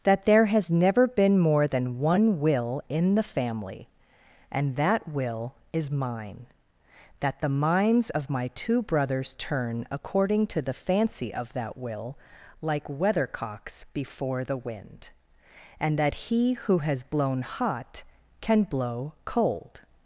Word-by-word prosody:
"That 195 0 +4
there 220 +1 +8
has 210 -5 +2
never 190 +9 +6
been 200 -5 +4
more 150 -4 +5
than 125 -2 -2
one 180 +6 +4
will 135 -3 +1
in 170 +7 +2
the 220 +2 +4
family, 115 - -5 0.6
and 135 -1 -1
that 185 - +2
will 125 -5 -4 0.2
is 160 -3 -2
mine; 120 -4 -5 0.7
that 140 -1 -2
the 150 -3 -1
minds 195 +11 +3
of 150 -3 -3
my 125 -3 -2
two 230 - -1
brothers 135 - -1
turn 120 -4 -3
according 195 +8 +1
to 160 - -2
the 130 -1 -4
fancy 185 - -1
of 120 +1 -7
that 120 -2 -6
will 120 +1 -8 0.5
like 150 -2 -2
weathercocks 135 - -3
before 130 -2 -4
the 135 +1 -3
wind, 115 -5 -10 0.7
and 155 0 0
that 150 +8 -1
he 240 +2 +3
who 200 -7 +1
has 145 -5 -2
blown 135 -2 -1
hot 245 - -4 0.4
can 220 -1 +4
blow 130 -3 -4
cold." - - -2
145 Hz, 140 wpm, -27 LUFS, 125-195 Hz, 0.7 s, there